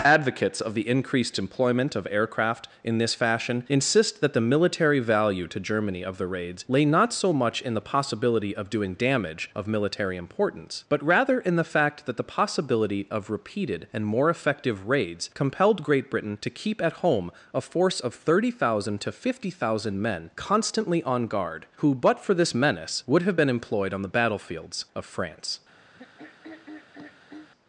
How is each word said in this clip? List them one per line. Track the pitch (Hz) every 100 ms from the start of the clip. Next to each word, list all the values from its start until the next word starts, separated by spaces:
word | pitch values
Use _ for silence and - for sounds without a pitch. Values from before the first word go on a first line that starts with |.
Advocates | 139 156 131 - 98 -
of | 107
the | 110 107
increased | 131 127 135 117 -
employment | 95 - 123 123 139
of | 110 87
aircraft | 104 113 - 110 117 - -
in | - 113
this | 113
fashion | - 117 113 - 120 -
insist | 139 135 208 214 -
that | 143
the | 131
military | 117 147 175 170 156 143
value | 113 107 107 95 85
to | 104
Germany | 92 107 104 90
of | 92 92
the |
raids | 92 92 87 90 -
lay | 131
not | 147 160 233
so | - 196
much | 147 117 -
in | 127
the | 110 -
possibility | 139 139 110 120 113 101
of | 104 98
doing | 110 98
damage | 92 123 135 87 82 -
of | 107 104
military | 107 101 - 98 90
importance | 90 - 202 - 80 - -
but | 147
rather | 147 185 269 254
in | 185
the | 170 160
fact | 160 147 - -
that | 120
the |
possibility | 123 - 208 - 139 117 107 101 98
of | 110 101
repeated | 101 - 208 165 85 -
and | 117 107
more | 110 151
effective | 160 151 139 131 101 98
raids | 139 90 85 -
compelled | - 139 - 196 196
Great | 147 139 -
Britain | 110 104 104
to | 120
keep | - 214 214
at | 170 -
home | 180 113 87 - -
a | 131
force | - 165 185 -
of | 123
thirty | - - 175 247
thousand | 233 123 110 101 101
to | -
fifty | - 254 254 -
thousand | - 113 110 107 98
men | 110 87 82
constantly | - - 208 220 - 190 170
on | 131 123 113
guard, | 104 85 80 - -
who | 151
but | 131 170 240
for | -
this | 175 170
menace | 120 143 90 80 - -
would | 156
have | 175
been | 165 143
employed | 120 - 110 95
on | 95
the | 95
battlefields | 117 117 101 - 80 85 - -
of | -
France. | - - 87 78 - - _ - - - 254 - 302 - 320 320 - 302 - 294 294 - - 302 311 _